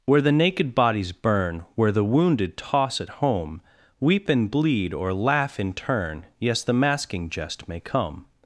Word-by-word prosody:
Where 140 Hz, +2 st, +6 dB
the 145 Hz, +1 st, +4 dB
naked 160 Hz, -3 st, +3 dB
bodies 105 Hz, -7 st, +2 dB
burn, 90 Hz, -4 st, -1 dB
Where 110 Hz, -2 st, +3 dB
the 105 Hz, 0 st, +2 dB
wounded 130 Hz, -, +2 dB
toss 135 Hz, -1 st, 0 dB
at -, -, -9 dB
home. 85 Hz, -, -1 dB, 0.4 s
Weep 180 Hz, +9 st, +2 dB
and 120 Hz, -8 st, +3 dB
bleed 125 Hz, -, +1 dB
or 95 Hz, +2 st, -3 dB
laugh 140 Hz, +7 st, +1 dB
in 95 Hz, -2 st, -3 dB
turn, 95 Hz, -, -4 dB
Yes, 120 Hz, 0 st, 0 dB
the 125 Hz, -, 0 dB
masking 130 Hz, -10 st, 0 dB
jest 85 Hz, -, -7 dB
may 85 Hz, 0 st, -9 dB
come. -, -, -4 dB
115 Hz, 170 wpm, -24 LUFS, 95-140 Hz, 0.4 s, Where